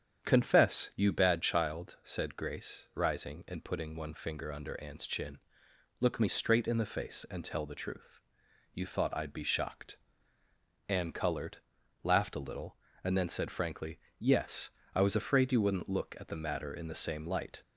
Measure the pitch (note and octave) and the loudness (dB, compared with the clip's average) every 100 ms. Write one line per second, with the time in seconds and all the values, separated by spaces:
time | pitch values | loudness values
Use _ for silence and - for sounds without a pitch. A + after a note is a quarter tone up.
0 | _ _ - B2 - F3 A2+ - - - | _ _ 4 4 8 6 6 4 -2 2
1 | G2+ F#2 F#2 F2 - F2 D#2 E2 F#2 - | 2 6 4 4 2 2 2 -2 -8 -14
2 | - - D#2 - D#2 D2+ - - - - | -6 -4 -4 -4 -6 -6 -8 -12 -12 0
3 | E2+ D2 C#2+ D2 - F2 - E2+ D#2 D#2+ | 0 0 -6 -8 -6 -8 -4 -4 -4 -4
4 | D#2 E2 E2+ D2+ D2+ D2 D2+ - D2 D2 | -6 -4 -6 -4 -6 -6 -6 -6 -8 -10
5 | - - C#2+ C#2+ _ _ _ _ _ _ | -6 -6 -6 -10 _ _ _ _ _ _
6 | B2 - G#2+ - - A#2 A#2 A#2 A2+ - | 0 4 2 2 4 2 4 0 0 -4
7 | - - - F2+ D#2 D#2+ D2 D2 - - | -4 -8 -6 -6 -4 -4 -4 -6 -8 -8
8 | - - _ _ _ _ _ - F#2 - | -14 -20 _ _ _ _ _ -8 -4 0
9 | D#2 D#2 D2+ D2+ D2 - - - - - | 0 0 -6 -6 -2 -2 -2 -6 -18 -18
10 | _ _ _ _ _ _ _ _ - F#2+ | _ _ _ _ _ _ _ _ 0 0
11 | E2+ - F#2 D#2 D#2+ - _ _ _ _ | 0 0 0 0 -4 -10 _ _ _ _
12 | F2 F#2 G2+ D2+ C#2 B1+ E2+ _ _ _ | 4 4 4 -4 -6 -6 -8 _ _ _
13 | F#2 F#2+ F2+ - E2 - E2+ D#2+ E2 D#2+ | 0 2 2 -2 -4 -2 -4 -2 -8 -8
14 | _ _ A#2+ G2+ - - - _ _ - | _ _ 2 2 2 -6 -8 _ _ 2
15 | G2+ G#2 - C3+ B2+ B2 G2+ F#2+ F2 F#2+ | 2 2 2 2 4 4 4 0 0 -2
16 | - - - D#2+ D#2 D2 D2+ D2+ E2 D#2+ | -2 -10 -8 -4 -4 -4 -4 -6 -4 -2
17 | - D#2 D#2+ F2 - - _ | -2 -2 -2 -4 -4 -12 _